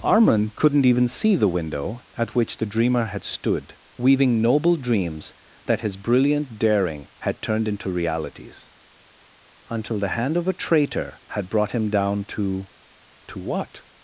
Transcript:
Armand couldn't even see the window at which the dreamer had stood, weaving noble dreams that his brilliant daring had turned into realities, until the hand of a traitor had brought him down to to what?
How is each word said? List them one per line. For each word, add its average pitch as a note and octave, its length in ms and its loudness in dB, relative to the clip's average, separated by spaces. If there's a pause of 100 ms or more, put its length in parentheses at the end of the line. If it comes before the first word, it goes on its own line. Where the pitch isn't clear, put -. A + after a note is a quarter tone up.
Armand C#3 520 4
couldn't C#3+ 300 4
even B2 220 4
see G#3+ 280 2
the A2+ 120 2
window E2 540 -2 (160)
at A#2 160 -2
which A#2+ 240 0
the A#2+ 80 0
dreamer A#2 400 2
had G2 180 -6
stood, - 520 -4 (220)
weaving B2+ 440 4
noble D3 340 2
dreams G2+ 580 -2 (320)
that A2 160 0
his G2 160 -4
brilliant C3 600 0
daring G2 520 0 (100)
had - 220 -4
turned A2 260 -2
into G#2 240 -4
realities, E2 760 -6 (1000)
until A2+ 300 -4
the G2 100 -2
hand C3+ 280 -2
of E3+ 100 -2
a F#3 60 -2
traitor C3+ 760 -2
had F#2+ 220 -6
brought G#2 220 0
him A2 180 -2
down G2+ 380 0
to F#2+ 400 -4 (600)
to - 100 -12
what? C3 440 -6 (220)